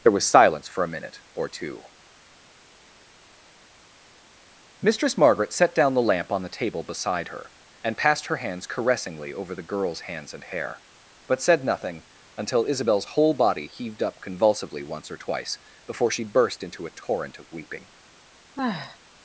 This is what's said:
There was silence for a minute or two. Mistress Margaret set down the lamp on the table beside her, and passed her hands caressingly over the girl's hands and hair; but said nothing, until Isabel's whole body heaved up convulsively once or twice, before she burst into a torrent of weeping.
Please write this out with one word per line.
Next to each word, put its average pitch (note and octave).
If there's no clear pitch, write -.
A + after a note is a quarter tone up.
There A2+
was G2
silence F#2+
for -
a E2+
minute C2+
or D#2
two. C#2
Mistress A#3
Margaret G#2+
set -
down C#3+
the B2+
lamp F#2+
on G2
the F#2
table F2+
beside F2
her, -
and A2+
passed D3+
her D#3
hands F#2+
caressingly F2+
over F2+
the F2+
girl's F#2
hands D#2
and D2+
hair; C#2
but C3
said D#3
nothing, F2+
until A2+
Isabel's A2+
whole D#3
body F#2+
heaved A2
up G#2
convulsively F#2
once D#2
or D#2+
twice, -
before A#2
she A#2+
burst A2
into F2
a D#2+
torrent D#2+
of D2+
weeping. -